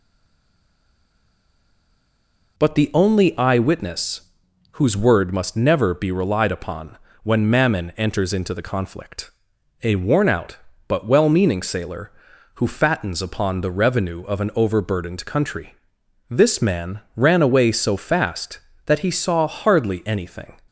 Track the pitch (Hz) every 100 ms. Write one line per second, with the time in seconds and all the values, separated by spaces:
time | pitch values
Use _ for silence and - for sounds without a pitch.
0 | _ _ _ _ _ _ _ _ _ _
1 | _ _ _ _ _ _ _ _ _ _
2 | _ _ _ _ _ _ 156 - 151 151
3 | 202 214 185 - 127 123 120 170 92 85
4 | - - _ _ _ _ _ - 139 101
5 | 120 110 92 92 90 127 127 160 101 87
6 | 95 90 92 104 107 104 - 80 80 -
7 | _ _ 104 110 107 120 131 98 85 -
8 | 110 104 92 98 90 87 - 98 95 -
9 | - - - _ _ _ _ _ 117 101
10 | 92 165 202 87 - - - - _ 95
11 | 107 139 156 160 196 92 - 95 85 82
12 | - - _ - _ - 120 - 156 160
13 | 101 85 92 - 98 92 92 90 117 123
14 | 90 82 90 98 104 - 113 107 90 92
15 | 85 90 - 147 147 82 - _ _ _
16 | _ _ _ 123 233 - 107 87 87 104
17 | _ - 139 180 139 131 117 110 - 98
18 | - 175 101 82 - - _ - - 151
19 | 185 - - 165 156 - 220 180 110 90
20 | 107 107 85 - - - _